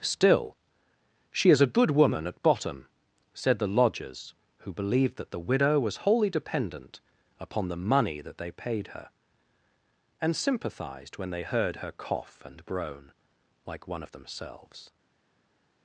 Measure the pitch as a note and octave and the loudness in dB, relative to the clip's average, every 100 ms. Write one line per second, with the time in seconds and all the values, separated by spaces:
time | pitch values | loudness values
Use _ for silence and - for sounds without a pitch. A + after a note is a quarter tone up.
0 | - - G3 A#2 A#1 - _ _ _ _ | -6 2 6 4 2 -14 _ _ _ _
1 | _ _ _ - F#3+ C#3+ C3+ A3+ A#3+ C#3+ | _ _ _ 4 6 8 6 6 4 6
2 | C3+ E2+ E2 - E3 A#2+ F2+ C#2 C2+ _ | 4 4 -4 0 2 2 -2 -10 -16 _
3 | _ _ _ - C#3 G#2+ G2+ G#2 B2 - | _ _ _ -4 0 0 2 4 4 2
4 | C#2 B1+ - _ _ _ G2+ F2+ G2+ B2+ | -12 -12 -16 _ _ _ -10 -6 0 2
5 | C3 - - F2+ E2+ C3 C#3+ D3+ A2+ - | 2 -2 -10 -8 -2 2 2 2 0 -2
6 | - A#3 G#3 D#3+ - D#3 G2+ D2 C2 - | 2 2 2 -2 -4 -4 -4 -6 -14 -20
7 | _ _ _ _ E2+ A2 F#2 E2+ F#2+ C#3 | _ _ _ _ -8 -4 -4 -4 0 2
8 | G#2 D2+ D2+ - F2 - B2 A2+ G2 - | 2 -4 -12 -10 -10 -8 -4 -4 -6 -14
9 | - _ _ _ _ _ _ _ _ _ | -16 _ _ _ _ _ _ _ _ _
10 | _ _ D#3+ D#3+ - C4 A2+ - D#2 C2+ | _ _ -2 0 0 0 -4 -6 -10 -10
11 | - - F#2 F2 E2+ A#2+ G2 E2+ F2 - | -14 -8 -6 -4 -2 0 0 -2 -10 -10
12 | - D2+ - - C#2 C#2+ - F#2 D#2+ C#2 | -4 -4 -4 -18 -20 -18 -6 -4 -4 -8
13 | C#2 _ _ _ _ _ - E2 - E2+ | -16 _ _ _ _ _ -12 -12 -8 -8
14 | D#2 C#2 C2+ - D2 A1 - - - _ | -8 -16 -16 -12 -12 -14 -20 -20 -20 _
15 | _ _ _ _ _ _ _ _ | _ _ _ _ _ _ _ _